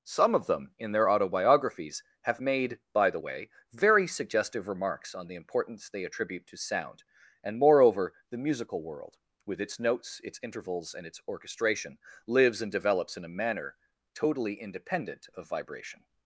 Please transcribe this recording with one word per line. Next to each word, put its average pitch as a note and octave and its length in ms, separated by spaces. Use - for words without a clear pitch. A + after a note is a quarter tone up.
Some G#3+ 300
of E3+ 140
them, C#2+ 320
in G#2+ 140
their G#2+ 160
autobiographies, G2 920
have A#2+ 200
made, C3 400
by G2+ 180
the E2+ 80
way, C#2+ 340
very G3 340
suggestive G#2+ 640
remarks F#2 460
on F2+ 120
the F2+ 80
importance G#2 540
they F#2+ 160
attribute F2+ 440
to - 80
sound: D#2+ 460
and, A2 160
moreover, B2 540
the B2 80
musical A#2 460
world, D#2 340
with F#2 120
its G2+ 200
notes, A#2+ 440
its - 200
intervals, F#2+ 500
and E2+ 140
its - 200
orchestration, G2+ 680
lives A#2+ 340
and G#2 100
develops F#2 460
in F2+ 80
a E2+ 100
manner F#2+ 440
totally C3 480
independent G2 720
of E2+ 140
vibration. D2 580